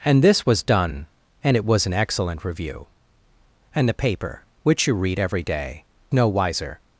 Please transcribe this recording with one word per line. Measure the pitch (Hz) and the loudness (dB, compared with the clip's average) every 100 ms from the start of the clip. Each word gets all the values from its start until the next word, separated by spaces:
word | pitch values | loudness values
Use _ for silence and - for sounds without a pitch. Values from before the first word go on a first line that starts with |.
And | 147 139 | 4 6
this | 175 208 - | 6 4 2
was | 113 | 0
done; | - 104 85 69 71 _ _ _ | 2 2 2 -4 -14 _ _ _
and | 139 | 0
it | 120 | 0
was | 107 107 | 2 0
an | 95 | 2
excellent | 90 110 - 90 82 | -2 -2 -2 -4 -4
review; | 92 85 78 65 - _ _ _ _ _ _ _ _ | -8 -6 -8 -10 -18 _ _ _ _ _ _ _ _
and | 151 127 | -2 0
the | |
paper | - 131 92 - - _ _ | 0 -2 -2 -6 -10 _ _
(which | 151 160 - | 0 0 0
you | |
read | 104 92 92 | 0 0 0
every | 95 92 | -2 -2
day) | 85 78 67 76 _ _ _ | -4 -6 -6 -12 _ _ _
no | 131 117 | 0 2
wiser. | 98 92 80 73 76 _ | 2 -2 -2 -8 -12 _